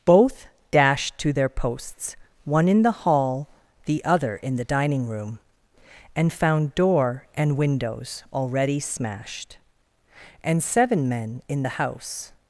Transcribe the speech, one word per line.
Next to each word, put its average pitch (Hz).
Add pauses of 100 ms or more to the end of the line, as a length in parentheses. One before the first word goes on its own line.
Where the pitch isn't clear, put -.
Both 202 (240)
dashed 139
to 147
their 135
posts, - (300)
one 160
in 220
the 233
hall, 139 (340)
the 151
other 147
in 131
the 123
dining 139
room, 107 (760)
and 160
found 156
door 143 (100)
and 151
windows 127 (100)
already 135
smashed, - (880)
and 165
seven 233
men 117
in 143
the 131
house. - (180)